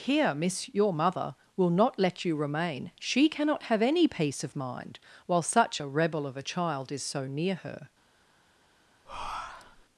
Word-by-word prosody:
Here, 285 - +3
Miss, 180 +8 -2
your 205 0 +3
mother 165 -2 0 0.2
will 185 -3 +3
not 215 +8 +3
let 185 0 +1
you 170 -3 +1
remain: 150 0 -3
she 270 +4 +4
cannot 300 -2 0
have 225 -1 +3
any 310 +6 +5
peace 150 - -2
of 155 - -8
mind 130 -4 -8 0.3
while 175 -2 +2
such 230 +3 +3
a 145 -2 -7
rebel 155 +1 0
of 140 -1 -9
a 135 - -8
child 155 -5 -3
is 140 -3 -6
so 140 -2 -4
near 160 +8 -2
her. 165 - -13
170 Hz, 160 wpm, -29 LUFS, 145-210 Hz, 0.3 s, any